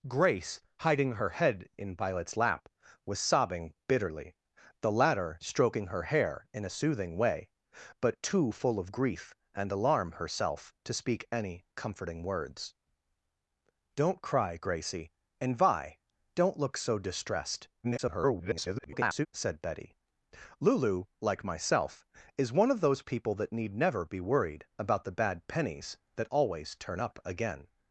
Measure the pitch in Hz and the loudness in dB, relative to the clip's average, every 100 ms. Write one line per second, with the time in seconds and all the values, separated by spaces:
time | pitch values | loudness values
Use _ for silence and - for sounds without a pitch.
0 | 139 127 180 101 - - _ _ 165 147 | -2 4 4 4 -4 -12 _ _ 2 4
1 | 135 107 101 - 165 98 - - 101 90 | 4 2 -2 4 2 2 -10 -8 -8 -2
2 | 98 92 85 110 113 82 - _ - - | -2 -2 -2 2 2 2 -6 _ -20 -14
3 | - 101 - 156 110 87 82 _ - 131 | -6 -2 2 4 4 -2 -8 _ 0 2
4 | 95 78 71 _ _ _ - _ 113 107 | 2 -4 -12 _ _ _ -20 _ 0 4
5 | 147 113 85 80 - - 120 110 95 92 | 4 4 -2 -6 -4 2 4 2 -4 -6
6 | 82 151 92 69 _ - 98 - 151 127 | 0 2 2 -2 _ -8 -6 -2 -2 0
7 | 90 82 117 78 - _ _ - - - | -4 0 0 0 -8 _ _ -20 -20 0
8 | 120 - - 196 131 - 127 107 90 123 | 0 0 0 2 2 2 2 2 -2 0
9 | 131 87 - - _ - 98 98 123 143 | 0 0 -10 -20 _ -4 -2 0 2 2
10 | 87 - 80 - 95 73 - _ - 117 | 0 -4 -6 -2 -2 -2 -10 _ -6 -4
11 | - 113 - 117 101 87 _ - 113 98 | -2 -2 -2 -4 -4 -8 _ -8 -6 -6
12 | 85 82 87 92 67 67 - _ _ _ | -8 -4 -2 -2 -4 -8 -14 _ _ _
13 | _ _ _ _ _ _ _ _ _ - | _ _ _ _ _ _ _ _ _ 0
14 | 160 190 - 139 95 82 98 82 - 92 | 0 0 0 2 2 -2 -2 -2 -2 -6
15 | 80 _ _ _ 127 120 185 92 71 - | -10 _ _ _ -2 4 4 4 -4 -14
16 | _ _ _ - 180 165 135 - - 107 | _ _ _ 2 2 2 -2 -2 0 0
17 | 92 - - 87 73 - - _ 120 120 | 0 -6 -4 -4 -4 -8 -10 _ -4 -2
18 | 127 95 135 98 87 85 - 98 - - | -2 2 2 2 -2 -4 -4 -6 -6 -2
19 | 120 - 156 - 104 80 85 78 - _ | 0 0 -4 -2 -4 -4 -6 -8 -12 _
20 | _ _ _ - - - 151 247 117 92 | _ _ _ -20 -20 0 2 4 2 0
21 | 95 _ 107 98 98 82 - 147 71 - | -4 _ -2 -2 -4 -6 2 2 2 -8
22 | _ - - - 123 139 240 240 156 135 | _ -20 -10 -2 2 4 4 4 2 2
23 | - 117 110 101 104 117 110 98 175 110 | -2 -2 0 0 -2 -2 -4 0 0 0
24 | 82 95 90 139 90 73 - - 107 104 | -4 -6 0 0 0 -6 -16 -8 0 0
25 | - 90 107 87 - 160 127 73 - - | 0 0 0 0 -4 -2 -2 -4 -10 -14
26 | _ - 113 143 127 82 76 - - 92 | _ -6 -2 2 2 -2 -8 -10 -6 -4
27 | 117 - - 87 113 71 71 _ _ | -4 -6 -8 -4 -4 -4 -12 _ _